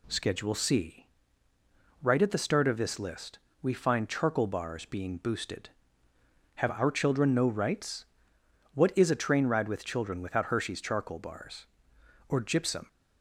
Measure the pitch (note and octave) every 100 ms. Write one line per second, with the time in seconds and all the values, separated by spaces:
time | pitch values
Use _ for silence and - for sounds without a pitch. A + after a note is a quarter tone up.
0 | - - G#2+ F#2+ G#2+ G#2+ - B2 D#2+ -
1 | _ _ _ _ _ _ _ _ _ _
2 | B2 C#3 G3+ G#3 - D3 C3+ A2+ G#2+ -
3 | G2 D#2+ - - _ _ B2+ A#2+ C3 A#2+
4 | A2 - D#3+ D3 G#2+ F#2+ E2 E2 - G2+
5 | F#2 F2+ A#2 G#2+ - - - _ _ _
6 | _ _ _ _ _ - A2+ F#2 C3+ C#3+
7 | D3 C3+ C#3+ B2 B2 G#2 G#2 G#3 - -
8 | - _ _ _ _ _ _ C3 F#3 -
9 | E3+ D#3 - C#3+ C3 A2 G#2 G2+ - B2
10 | G2+ F2+ F2+ A2+ - A2+ - F2+ - A2
11 | - E2 E2+ D#2+ - - - _ _ _
12 | - _ _ C3+ A2+ - - - - _
13 | _ _